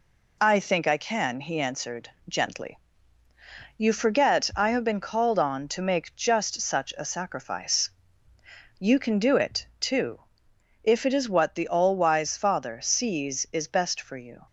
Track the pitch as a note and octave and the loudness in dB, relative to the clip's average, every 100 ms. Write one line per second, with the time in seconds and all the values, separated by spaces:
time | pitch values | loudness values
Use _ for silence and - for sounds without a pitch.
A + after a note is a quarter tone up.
0 | _ _ _ _ G#3+ G#3 - F3+ D#3+ D3+ | _ _ _ _ 4 4 4 0 2 0
1 | - A3 C#3 B2 C#3+ D#3+ C3+ C3+ B2 A#2 | -2 -2 -2 -4 -6 -4 -4 -4 -8 -10
2 | - _ - - B2+ - - - _ _ | -12 _ -6 -4 -4 -4 -14 -14 _ _
3 | _ _ _ _ - - - - A3 G#3+ | _ _ _ _ -20 -20 -20 0 0 2
4 | A3+ A3+ C4 E3+ - - G#3 B3 A3+ G#3 | 2 4 4 4 0 0 0 2 0 -2
5 | - A3 A#3 G3+ C#3+ C3+ C#3+ - F#3+ F3 | -2 0 2 2 0 -2 -6 -4 0 0
6 | - - - A3+ - - - C#3+ - - | -2 -4 0 2 0 -6 -4 -4 -4 -10
7 | C#3+ F3 F3+ - - F2+ - - - _ | -8 -8 -8 -10 -8 -10 -2 -2 -2 _
8 | _ _ _ _ - - - _ F#3+ C4+ | _ _ _ _ -20 -20 -20 _ 2 2
9 | - G#3 A#3+ A#3 A2+ - - _ - C4 | 2 0 2 2 2 -4 -10 _ -4 -2
10 | C3 - _ _ _ _ _ _ - A#3 | -2 -8 _ _ _ _ _ _ 2 2
11 | C4 C#4 B3 F3 D#3 - E3 E3+ F#3 F#3+ | 2 0 2 2 2 0 -2 2 4 4
12 | E3 D#3 D3+ - G3+ E3+ B2+ A2+ - - | 2 2 0 -2 0 0 -2 -8 -2 -2
13 | A#3+ E3 C#3 C3 - E3 D3+ F#3 F3+ - | 0 -2 -4 -6 -4 -6 0 0 0 -6
14 | - C3+ A#2+ B2 - | -8 -14 -14 -20 -20